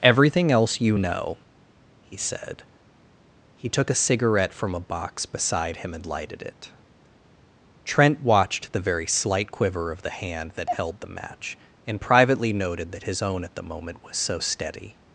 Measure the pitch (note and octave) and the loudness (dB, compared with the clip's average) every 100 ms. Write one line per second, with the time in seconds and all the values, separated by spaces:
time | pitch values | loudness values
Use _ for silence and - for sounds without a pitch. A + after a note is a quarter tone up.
0 | B2+ A#2+ D3 F3+ E3+ A#2+ A2+ - A2+ G#2 | 8 8 6 6 4 6 4 2 2 2
1 | F2+ F2+ - E2+ _ _ _ _ _ _ | 0 -2 -4 -8 _ _ _ _ _ _
2 | _ F#2+ - - - - - _ _ _ | _ -10 -8 -8 -10 -14 -18 _ _ _
3 | _ _ _ _ _ _ A#2+ - C3 - | _ _ _ _ _ _ -4 0 0 0
4 | - A#2+ A#2 G#2 F#2 - G#2 F2 E2+ F2 | 2 2 4 4 2 -2 -4 -4 -6 -6
5 | E2+ - - - - F2+ E2+ E2 F#2 E2 | -6 -10 -10 -6 -2 -2 -2 -6 -10 -10
6 | D#2+ D2+ D2+ - - - - - _ _ | -8 -8 -8 -12 -14 -16 -20 -20 _ _
7 | _ _ _ _ _ _ _ _ - - | _ _ _ _ _ _ _ _ -2 4
8 | D3 D3 B2 G#2 F2+ - - G#2 F#2+ E2+ | 4 4 4 4 4 -2 -4 -4 -2 -2
9 | E2 - G#2+ F#2+ G#2 - G2 F2+ E2 E2 | -2 -2 0 0 -2 0 0 0 -6 -6
10 | - - F#2+ E2 D#2+ - E2+ - E2 F2 | -8 -8 -8 -8 -8 -8 -6 -4 -4 -8
11 | F#2 F2+ - - - - - _ - G#2+ | -14 -12 -12 -12 -14 -14 -20 _ -10 -8
12 | - B2 B2+ C3+ A2+ G#2 F#2 F2 E2 - | 4 6 6 4 0 0 -2 -4 -8 -8
13 | - F#2 G2+ F#2 E2+ - F2 E2 E2 E2+ | -6 -4 -2 -4 -6 -10 -12 -10 -12 -14
14 | - - - F2 - - D#2 - G#2 _ | -10 -6 -4 -4 -4 -4 -8 -10 -16 _
15 | _ | _